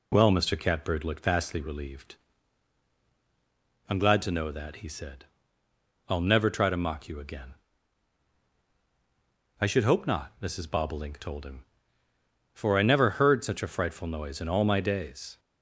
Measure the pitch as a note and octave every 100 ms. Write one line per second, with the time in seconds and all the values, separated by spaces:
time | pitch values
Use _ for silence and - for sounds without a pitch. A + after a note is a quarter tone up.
0 | _ G2+ A2 F#2 - D#2+ F2+ D#2+ - D#2+
1 | D#2 D2 - F2 - E2+ D2+ D2 C#2+ C2+
2 | - - _ _ _ _ _ _ _ _
3 | _ _ _ _ _ _ _ _ _ G2
4 | G#2 G#2 G#2 E2+ D#2 D2 D2+ - D#2+ -
5 | D2 C#2 - _ _ _ _ _ _ _
6 | - F2+ F2+ A2 G#2+ - G2 F2+ E2+ D#2
7 | - D2+ C#2+ C#2+ C2 - _ _ _ _
8 | _ _ _ _ _ _ _ _ _ _
9 | _ _ _ _ _ _ G#2 C3 A2 F#3+
10 | E3 F2 C2+ _ F2+ - D#2 E2+ D2+ D2+
11 | D2 D2 - C#2+ C#2 C2 - _ _ _
12 | _ _ _ _ _ - G#2+ G2 A2 C#3
13 | A#2 - C#3+ C3+ - G2 F2 - F2 -
14 | E2 D#2+ D2 C#2+ E2 F#2 G#2 G2 G2 G2+
15 | D2+ - - - _ _